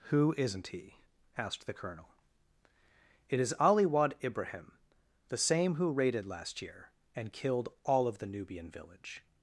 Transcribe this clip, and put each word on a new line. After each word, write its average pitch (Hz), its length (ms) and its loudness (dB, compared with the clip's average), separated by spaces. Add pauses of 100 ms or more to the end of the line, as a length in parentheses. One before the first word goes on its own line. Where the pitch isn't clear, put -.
"Who 151 280 4
isn't 101 300 -2
he?" 92 320 -12 (400)
asked 107 300 -8
the 107 60 -8
Colonel. 85 360 -12 (1200)
"It 131 100 2
is 127 200 0
Ali 202 260 6
Wad 147 380 4
Ibrahim, 101 560 -6 (500)
the 120 80 -4
same 170 380 2
who 170 160 2
raided 127 340 2
last - 360 -10
year, - 300 -14 (240)
and 113 180 -8
killed 123 360 -2 (160)
all 131 220 4
of 107 120 -2
the 107 80 -6
Nubian 92 440 -8
village." 82 520 -16 (200)